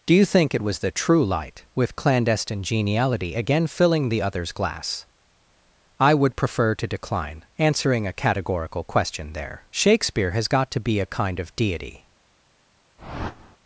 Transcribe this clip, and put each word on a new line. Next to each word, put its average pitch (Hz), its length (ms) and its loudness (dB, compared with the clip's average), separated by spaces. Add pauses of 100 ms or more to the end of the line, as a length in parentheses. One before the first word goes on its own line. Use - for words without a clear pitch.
"Do 165 80 6
you 196 100 8
think 165 300 2
it 113 80 -2
was 104 160 -2
the 98 100 -2
true 165 340 2
light?" 82 420 -4 (100)
with 127 200 0
clandestine 113 680 0
geniality 107 720 0
again 139 320 0
filling 160 420 2
the 110 100 0
other's 92 320 -2
glass. - 540 -6 (960)
"I 143 160 6
would 139 200 2
prefer 113 380 0
to 110 140 -4
decline 80 580 -6 (140)
answering 135 480 2
a 90 60 -4
categorical 90 680 -2
question 80 500 -2
there. 76 360 -12
Shakespeare 123 640 2
has 107 160 -2
got 135 240 0
to - 80 -2
be 107 200 0
a 95 60 0
kind 92 340 -4
of 85 160 -10
deity. - 520 -4 (1600)